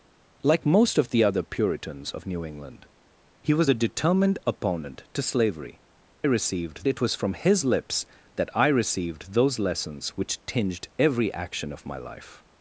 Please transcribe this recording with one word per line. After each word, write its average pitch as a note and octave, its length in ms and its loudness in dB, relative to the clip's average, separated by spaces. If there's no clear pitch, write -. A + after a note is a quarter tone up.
Like D#3 220 4
most G3 320 4
of C3+ 120 2
the A2+ 140 4
other F#2+ 200 4
Puritans D#2 720 -2
of - 120 -10
New F2 200 -4
England, C#2+ 420 -12
he D3+ 100 2
was D3+ 180 4
a C3+ 60 6
determined F#3 720 2
opponent E2+ 580 -4
to C#3 80 -4
slavery, G2+ 580 -2
received F#2+ 680 -2
it C3 140 -2
was A#2 140 -2
from G2 180 -2
his F3 320 2
lips - 400 0
that - 200 -4
I B2 120 4
received F#2+ 680 0
those B2+ 260 2
lessons E2 520 -4
which - 340 -6
tinged F#2+ 440 -4
every B2 340 0
action D#2+ 400 -8
of - 140 -14
my C#2 100 -8
life. - 480 -16